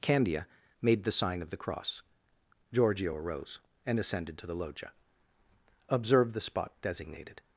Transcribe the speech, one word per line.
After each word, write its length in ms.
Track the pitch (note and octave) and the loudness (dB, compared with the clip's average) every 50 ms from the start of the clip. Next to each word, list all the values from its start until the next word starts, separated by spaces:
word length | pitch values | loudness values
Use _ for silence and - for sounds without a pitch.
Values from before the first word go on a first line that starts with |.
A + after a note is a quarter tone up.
Candia 460 | - - C#3+ C#3+ B2 F#2+ D#2 D2+ - _ _ _ _ _ _ _ | 4 4 4 4 4 2 2 -2 -4 _ _ _ _ _ _ _
made 220 | - A#2+ A#2 G#2+ G2 | 4 4 4 4 2
the 80 | A2 | 0
sign 300 | G#2 - G#2 F#2 F2+ F2+ | 0 2 0 0 -2 -4
of 80 | E2+ E2 | -6 -8
the 80 | - | -10
cross. 440 | - - - F2 - - - - - _ _ _ _ _ _ _ _ _ _ _ _ _ _ - | -8 -6 -6 -6 -4 -6 -8 -8 -10 _ _ _ _ _ _ _ _ _ _ _ _ _ _ 2
Giorgio 420 | A#2+ A#2+ G#2+ G2+ F#2+ F#2+ E2+ D#2 | 4 4 4 4 0 -2 -2 -2
arose 460 | D2+ D#2+ E2+ D#2+ C#2+ - - - - _ _ _ _ _ | -4 -4 -4 -6 -6 -8 -10 -14 -16 _ _ _ _ _
and 140 | C3 A#2 A2+ | -2 0 0
ascended 380 | G2+ - - F#2 E2+ E2 D#2+ | 0 0 -2 -2 -4 -6 -10
to 100 | - - | -10 -8
the 80 | F2 E2+ | -6 -4
loggia, 380 | F2 F2 D2+ C#2+ - - - _ _ _ _ _ _ _ _ _ _ _ _ _ _ _ _ _ _ _ - | -4 -4 -6 -8 -12 -14 -14 _ _ _ _ _ _ _ _ _ _ _ _ _ _ _ _ _ _ _ 0
observe 440 | C#3 B2 A2+ A2 C3+ B2+ B2 A#2 A2 | 0 0 4 6 8 8 8 6 2
the 60 | A2 | -4
spot 320 | - - _ F#2 - - _ _ | -6 -2 _ -2 -4 -4 _ _
designated. 600 | - G2 F2 - D#2+ D#2+ D#2+ E2+ D2+ - - - _ _ _ | -4 -4 -4 -4 -8 -12 -12 -12 -14 -16 -16 -20 _ _ _